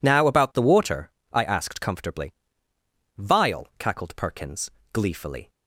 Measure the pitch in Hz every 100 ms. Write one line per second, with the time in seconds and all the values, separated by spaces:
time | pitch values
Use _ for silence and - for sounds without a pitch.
0 | 139 143 151 147 131 - 123 196 - 69
1 | - _ _ - 113 95 - - - 90
2 | - 76 71 _ _ _ _ _ _ _
3 | _ - 101 202 160 76 - _ 110 -
4 | 87 - 85 - 71 - - _ _ 113
5 | 101 80 76 65 - _